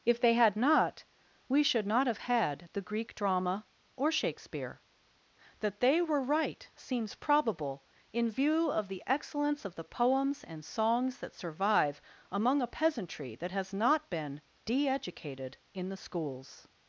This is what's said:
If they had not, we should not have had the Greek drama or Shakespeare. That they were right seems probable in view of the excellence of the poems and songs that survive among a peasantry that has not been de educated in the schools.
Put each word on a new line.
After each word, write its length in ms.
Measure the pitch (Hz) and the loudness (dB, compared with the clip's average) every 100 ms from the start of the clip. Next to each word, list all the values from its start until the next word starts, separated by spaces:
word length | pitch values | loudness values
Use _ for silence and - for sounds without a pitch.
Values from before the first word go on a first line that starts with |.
If 160 | - 226 | 2 4
they 140 | 233 | 4
had 220 | 233 226 | 6 4
not, 480 | 202 262 294 170 - - _ _ _ _ | 4 4 4 2 -2 -20 _ _ _ _
we 160 | 277 | 2
should 220 | 294 226 | 4 0
not 220 | 202 226 269 | 2 2 2
have 120 | 214 | -2
had 500 | - 240 165 143 170 | 0 2 2 -2 -6
the 80 | 202 | -8
Greek 320 | 190 214 226 | -4 -4 -4
drama 520 | - 202 185 185 196 - _ _ | -2 0 2 0 -2 -6 _ _
or 160 | - 294 | -2 0
Shakespeare. 680 | 311 185 143 - 147 127 131 _ _ _ _ _ _ - _ | 0 -2 -4 -8 -6 -6 -8 _ _ _ _ _ _ -20 _
That 200 | 208 - | -4 2
they 220 | 247 320 | 2 4
were 200 | 330 294 | 2 0
right 480 | 254 302 262 - - | 2 0 0 -6 -16
seems 400 | - - 247 214 | -20 -4 -2 -2
probable 680 | - - 302 240 185 143 139 _ _ _ | -6 2 2 2 -2 -4 -6 _ _ _
in 180 | 233 233 | -2 0
view 400 | 214 285 311 330 | 2 2 2 2
of 180 | 220 190 | 0 -2
the 160 | 190 - | -8 -2
excellence 580 | 190 - 294 294 294 | -2 -2 -2 0 0
of 120 | 180 165 | -4 -8
the 80 | |
poems 580 | 160 - 240 269 277 285 | -12 0 2 2 0 -4
and 220 | - 156 | -8 -12
songs 540 | - - 220 240 254 254 | -8 -2 0 2 0 -4
that 160 | - | -12
survive 680 | - 175 156 202 202 147 147 - - _ | -8 -8 -2 2 4 2 -2 -16 -20 _
among 300 | 196 233 285 | 0 2 2
a 60 | 240 | -2
peasantry 680 | - 320 277 180 - 131 107 | 0 0 0 -8 -6 -8 -4
that 160 | 175 | -4
has 220 | 196 185 | -4 -4
not 340 | 196 233 302 _ | 0 2 2 _
been 320 | 165 147 143 _ _ | -4 -4 -8 _ _
de 240 | - 254 285 | -2 0 2
educated 680 | 269 185 - 151 135 131 - _ | 0 -4 -10 -10 -6 -8 -10 _
in 160 | 190 185 | -6 -6
the 80 | 190 | -6
schools. 680 | - 175 151 131 135 - - _ | -6 -4 -4 -6 -12 -20 -20 _